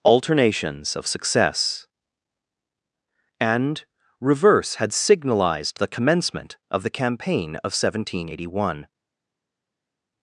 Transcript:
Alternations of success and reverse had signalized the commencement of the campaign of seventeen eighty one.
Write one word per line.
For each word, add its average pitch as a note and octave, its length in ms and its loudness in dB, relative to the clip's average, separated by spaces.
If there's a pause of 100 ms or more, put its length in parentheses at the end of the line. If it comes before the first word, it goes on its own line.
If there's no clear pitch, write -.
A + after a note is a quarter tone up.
Alternations G#2+ 920 2
of - 100 -8
success - 800 -2 (1500)
and B2 460 -2 (340)
reverse C#3+ 560 4
had G#2+ 180 -2
signalized G#2 880 2
the G2+ 120 -2
commencement A#2+ 680 -2 (160)
of G2 140 -2
the A2 60 -2
campaign A#2+ 720 -4
of G2+ 100 -6
seventeen F#2 560 -4
eighty E2+ 360 -6
one. D2+ 240 -6 (1300)